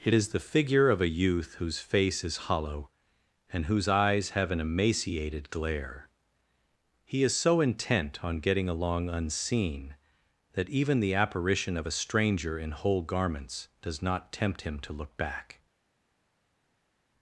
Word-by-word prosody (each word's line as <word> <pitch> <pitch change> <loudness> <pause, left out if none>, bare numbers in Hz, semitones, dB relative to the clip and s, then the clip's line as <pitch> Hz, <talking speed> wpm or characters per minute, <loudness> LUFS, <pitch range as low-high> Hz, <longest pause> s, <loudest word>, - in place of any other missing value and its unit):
It 110 0 +5
is 110 -2 +5
the - - -2
figure 135 -3 +5
of 95 - +3
a 90 - +4
youth 85 0 0
whose 85 -2 -4
face 95 -2 +2
is 85 -3 -5
hollow 75 -2 -3 0.6
and 85 -4 -3
whose 105 -1 +1
eyes 100 -1 +4
have 95 -2 0
an 85 - 0
emaciated 80 -4 -1
glare. 80 -5 -5 1.0
He 135 0 +1
is 125 - +3
so 170 0 +5
intent 115 - 0
on 85 -2 -3
getting 95 +3 +1
along 85 +1 -1
unseen 80 - -2 0.6
that 95 0 -2
even 140 0 +2
the 95 -2 +1
apparition 95 -3 +1
of 80 +1 -4
a 85 0 -2
stranger 95 -7 +1
in 80 -1 -7
whole 95 +6 0
garments 80 -7 -4
does 85 0 -7
not 90 0 -3
tempt 100 -5 -2
him 75 -3 -7
to - - -10
look 75 0 -11
back. - - -6
90 Hz, 150 wpm, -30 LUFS, 80-100 Hz, 1.0 s, It